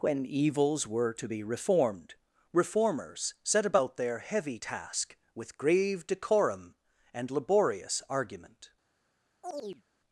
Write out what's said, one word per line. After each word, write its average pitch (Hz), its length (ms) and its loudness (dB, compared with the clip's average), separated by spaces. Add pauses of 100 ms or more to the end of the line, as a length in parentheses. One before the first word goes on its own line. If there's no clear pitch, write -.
When 139 240 0
evils 143 600 2
were 113 260 0
to 117 140 -8
be 107 160 -6
reformed, 113 720 0 (380)
reformers 170 920 0
set 208 240 2
about 139 300 2
their 120 200 -2
heavy 147 400 -4
task - 640 -8 (180)
with - 220 -10
grave 185 500 2
decorum 123 680 0 (380)
and 120 160 -6
laborious 139 800 2
argument. 101 640 -6 (1400)